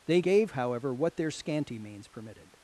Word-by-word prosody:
They 170 Hz, +3 st, +5 dB
gave, 190 Hz, +3 st, +5 dB
however, 125 Hz, +1 st, -3 dB
what 165 Hz, +7 st, -1 dB
their 160 Hz, -2 st, -1 dB
scanty 150 Hz, -6 st, -5 dB
means 105 Hz, -1 st, -15 dB
permitted. 110 Hz, -3 st, -17 dB
140 Hz, 180 wpm, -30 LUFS, 120-170 Hz, -, They